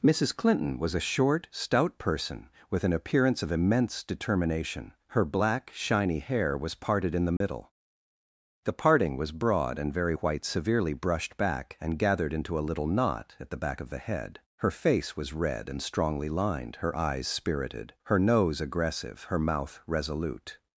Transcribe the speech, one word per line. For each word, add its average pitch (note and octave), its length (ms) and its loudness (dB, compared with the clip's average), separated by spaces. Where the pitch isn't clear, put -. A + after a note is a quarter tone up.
Missus - 280 4
Clinton D2+ 480 0
was E2 160 0
a E2+ 140 0
short, C#3+ 420 2
stout - 480 0
person, C#2+ 500 -4
with F#2 120 0
an F#2+ 80 4
appearance B2+ 520 2
of D#2 80 -2
immense G2+ 500 2
determination; D#2+ 920 -2
her A2 140 2
black, G#2 520 0
shiny G2+ 420 2
hair D2+ 400 0
was D2+ 160 -4
parted F#2 400 0
in F2 120 2
the E2+ 60 2
middle F2 380 -4
the G#2+ 100 0
parting A2 440 4
was D#2 140 -2
broad D#2+ 480 0
and D2 120 0
very E2+ 220 0
white D#2 320 -2
severely F#2+ 480 0
brushed E2+ 460 -4
back D#2+ 420 -4
and D#2+ 180 -2
gathered F2 360 2
into D#2+ 240 -2
a D2+ 100 -2
little D2+ 180 -2
knot E2 540 0
at C2 100 -14
the - 60 -6
back C#2 260 -4
of B1+ 100 -10
the C2+ 100 -8
head; B1 400 -6
her G2+ 140 0
face - 460 0
was C#2+ 160 -6
red C#2+ 360 -2
and C#2 140 -6
strongly D#2 460 -2
lined, D#2 480 -2
her E2 200 -2
eyes C#2+ 300 -2
spirited, C2+ 680 -4
her G2+ 160 4
nose F#2+ 400 4
aggressive, D#2 680 -2
her F2+ 80 0
mouth D#2 500 0
resolute. D#2 680 -4